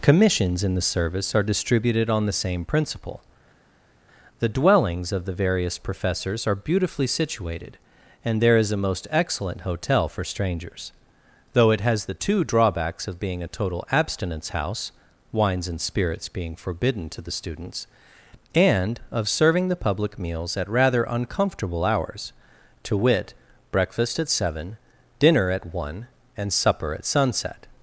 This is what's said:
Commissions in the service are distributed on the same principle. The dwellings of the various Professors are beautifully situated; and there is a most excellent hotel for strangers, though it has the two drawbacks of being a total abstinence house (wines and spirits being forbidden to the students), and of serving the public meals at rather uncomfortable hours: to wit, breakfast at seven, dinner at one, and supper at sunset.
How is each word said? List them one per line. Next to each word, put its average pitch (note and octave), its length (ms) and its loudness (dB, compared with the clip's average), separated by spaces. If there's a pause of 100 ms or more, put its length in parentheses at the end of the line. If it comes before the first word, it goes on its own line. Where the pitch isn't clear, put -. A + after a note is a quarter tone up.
Commissions A#2 600 4
in F#2 100 0
the F#2 80 0
service F2 540 -2
are G#2+ 80 4
distributed A2+ 640 0
on G#2+ 160 2
the G#2 80 -2
same F2+ 320 -4
principle. - 560 -4 (1200)
The A#2 80 0
dwellings A2 640 2
of F#2 140 -2
the F#2 80 -4
various F#2 440 0
Professors F#2+ 680 -4
are G#2 80 2
beautifully D#3 520 -2
situated; F2 720 -6 (480)
and A2 160 0
there A#2 160 8
is G#2+ 160 4
a G#2 60 0
most G2 320 -2
excellent G2+ 520 -2
hotel F2+ 460 0
for F2 160 -6
strangers, F2 680 -4 (600)
though A2+ 200 6
it G2+ 100 0
has A2+ 240 0
the F#2+ 100 -6
two G3+ 300 0
drawbacks F#2 640 2
of F2 120 -8
being F2+ 220 -4
a E2 60 -6
total F2+ 440 -4
abstinence G2 580 -2
house E2+ 420 -6 (400)
(wines F#2+ 360 2
and E2+ 140 -6
spirits - 480 -2
being E2 240 -6
forbidden F2+ 560 -4
to - 120 -12
the F2 100 -10
students), E2+ 560 -10 (680)
and A#2 460 2 (120)
of A2+ 160 -2
serving E3+ 420 2
the F3 120 -2
public G#2 380 -2
meals E2+ 360 -4
at F#2+ 140 -2
rather B2 320 2
uncomfortable A#2+ 840 -2
hours: - 480 -2 (520)
to - 120 -2
wit, G#2 380 2 (380)
breakfast F#2+ 480 0
at D#3 100 -4
seven, E2+ 480 -4 (400)
dinner C3+ 320 6
at F2+ 240 -4
one, F2 320 -6 (320)
and G2+ 160 -4
supper D#2+ 400 0
at - 140 -8
sunset. - 580 -2 (160)